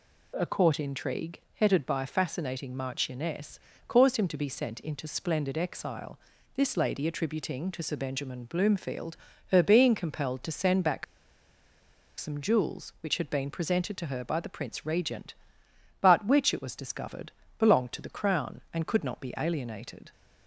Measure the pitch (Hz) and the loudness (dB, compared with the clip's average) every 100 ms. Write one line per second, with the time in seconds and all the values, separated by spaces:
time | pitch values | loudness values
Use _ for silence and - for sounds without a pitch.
0 | _ _ _ 233 175 - 175 151 143 135 | _ _ _ -4 -4 4 4 4 -4 -4
1 | 143 - 165 - _ _ 208 185 135 135 | -4 -4 -6 -10 _ _ 4 4 2 -2
2 | 135 - 180 - 143 131 131 127 131 123 | 0 0 -2 -2 -4 -4 -6 -4 -6 -4
3 | - 127 165 - - - - - - 240 | -6 -4 -4 -6 -10 -16 -20 -20 2 6
4 | 262 - 190 139 143 - 131 117 - 147 | 6 4 -2 -2 -4 -4 -6 -6 -8 -8
5 | 156 - - 156 139 147 175 - 143 113 | -6 -6 -2 0 0 -2 -4 -6 -8 -8
6 | - - _ _ _ - 269 175 127 120 | -10 -14 _ _ _ -2 0 2 0 0
7 | 156 - 151 156 - 131 180 - 160 139 | -4 -2 -4 -2 -4 -4 -4 -6 -6 -4
8 | 135 135 135 127 120 170 208 196 - - | -4 -4 -6 -8 -6 0 2 2 0 -6
9 | 165 - - - - 185 165 226 262 220 | -8 -10 -20 -20 4 4 8 6 6 2
10 | 165 - 139 131 - - 185 185 156 - | -2 -2 -2 -2 -6 0 2 4 2 -2
11 | - _ _ _ _ _ _ _ _ _ | -8 _ _ _ _ _ _ _ _ _
12 | _ - - 147 139 226 156 - - - | _ -12 -8 -6 2 2 2 -4 -12 -10
13 | 160 - 160 143 135 - 160 180 180 190 | -4 -4 0 -2 -2 -4 0 0 0 -6
14 | 147 127 123 156 - - 123 - 156 170 | -4 -4 -2 -2 -2 -8 -8 -6 -2 -2
15 | 165 113 - - - _ _ _ - _ | -2 -6 -10 -20 -20 _ _ _ -20 _
16 | 190 175 208 277 - - 131 - 135 - | 6 6 6 4 4 -2 -6 -8 -10 -8
17 | 120 - - _ - - 220 139 123 - | -6 -8 -10 _ -20 2 6 6 4 -10
18 | 120 - 202 175 123 - - 165 160 208 | -10 -2 0 2 -2 -10 -6 -4 0 0
19 | 143 - 131 - 156 165 120 104 - - | 0 -4 -8 -4 -2 -2 -6 -8 -10 -14
20 | - _ _ _ | -20 _ _ _